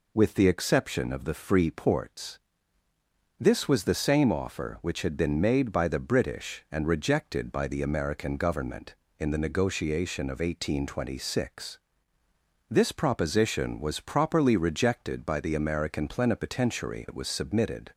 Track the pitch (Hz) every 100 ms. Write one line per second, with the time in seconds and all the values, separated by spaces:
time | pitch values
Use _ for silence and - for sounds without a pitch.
0 | _ 107 104 - 95 90 - 147 - -
1 | 62 67 69 - - 95 82 - 135 78
2 | - - - - _ _ _ _ _ _
3 | _ _ _ _ 139 240 - 131 92 87
4 | - 143 135 76 62 - 60 55 85 -
5 | 87 73 78 76 101 135 127 87 85 73
6 | 65 127 - - - - _ 78 76 82
7 | 101 147 _ 67 60 69 69 69 71 76
8 | 71 73 71 69 87 73 62 53 - -
9 | _ _ 76 76 78 92 95 - 78 78
10 | 90 - 69 69 85 82 - 73 69 -
11 | 64 65 - - - - - - _ _
12 | _ _ _ _ _ _ _ 120 233 -
13 | 147 117 85 107 110 - 64 57 76 -
14 | - 147 156 165 135 104 85 78 120 120
15 | - 64 62 76 80 76 76 76 78 -
16 | 76 - 123 101 - - 120 - 57 57
17 | 58 58 67 - 71 107 107 57 57